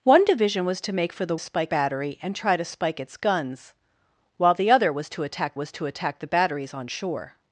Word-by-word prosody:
One 295 +9 +9
division 210 - +3
was 185 +1 -2
to 205 - -4
make 175 -2 -1
for 185 - -4
the 165 -1 -1
spike 160 -1 -3
battery 140 -2 -1
and 190 +2 -5
try 195 -3 +2
to 170 - -4
spike 160 -2 -3
its 130 0 -11
guns, 155 - -2 0.6
while 175 0 +6
the 195 +5 +1
other 260 -8 +7
was 145 +2 -6
to 155 - -5
attack 145 0 -4
was 145 +2 -8
to 155 - -5
attack 145 0 -5
the 155 - -9
batteries 145 -5 +1
on 135 -3 -9
shore. 120 - -6
165 Hz, 225 wpm, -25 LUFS, 145-185 Hz, 0.6 s, One